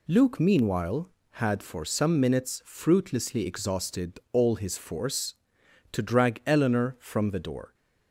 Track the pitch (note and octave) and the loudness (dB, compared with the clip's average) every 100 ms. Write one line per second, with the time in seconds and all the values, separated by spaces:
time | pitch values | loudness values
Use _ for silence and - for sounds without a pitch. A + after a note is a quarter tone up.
0 | - F#3+ C4+ - E3+ G3+ A2 F2+ F2 B2 | 2 4 4 4 2 4 2 0 -2 -4
1 | F3+ _ _ - A2 G2+ - - - - | -6 _ _ -4 -2 -2 -6 -10 -6 -2
2 | D3+ E3 B2+ B2+ - - - - - F#3 | 2 2 2 2 -2 -12 -14 -4 2 2
3 | F#3 B2 - A#2 F#2+ - G#2 F#2+ - - | 2 -6 -4 -4 -4 -4 -4 -4 -4 -6
4 | F2+ - _ B2 A#2+ G#2+ F#2+ - - D#2+ | -8 -10 _ 2 2 0 -4 -8 -8 -6
5 | C3 - - - _ _ _ _ _ - | -4 -6 -8 -12 _ _ _ _ _ -6
6 | G#2+ A#2+ B2 A#2 - D3+ C3+ A#2+ B2 B2 | 2 4 4 0 2 4 4 2 0 -6
7 | - A2+ G#2+ F#2+ E2+ B1+ - _ _ _ | -4 -2 0 -2 -6 -10 -14 _ _ _
8 | _ | _